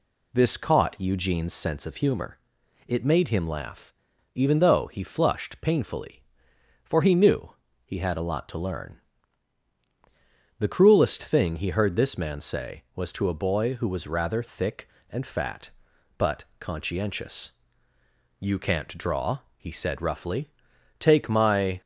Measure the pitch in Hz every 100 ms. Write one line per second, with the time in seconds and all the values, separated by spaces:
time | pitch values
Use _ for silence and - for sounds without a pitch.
0 | _ _ _ 120 123 - - 156 85 -
1 | 95 95 90 85 82 - 90 76 - -
2 | 143 110 60 - _ _ _ _ - 120
3 | 135 170 165 107 82 76 62 - - _
4 | _ _ _ - 135 156 175 90 60 -
5 | 90 - 165 - - - - 165 - 67
6 | - - _ _ _ _ _ _ _ 160
7 | 160 175 196 - 87 _ _ _ _ 95
8 | 92 82 85 76 - 82 92 67 50 -
9 | _ _ _ _ _ _ _ _ _ _
10 | _ _ _ _ _ _ 107 - 196 208
11 | 120 - - 151 90 82 95 87 104 90
12 | 135 - 78 71 - 73 62 50 _ -
13 | 90 - 95 78 95 101 117 123 107 90
14 | 76 82 85 113 117 - 92 - - _
15 | _ 123 135 - 65 - - - _ _
16 | _ _ 85 69 - _ - 80 - 87
17 | 101 - - - - _ _ _ _ _
18 | _ _ _ _ 98 98 - 82 - 82
19 | 87 71 69 135 _ _ 85 - 82 71
20 | 80 76 87 104 151 _ _ _ _ _
21 | 170 156 - 110 110 101 98 92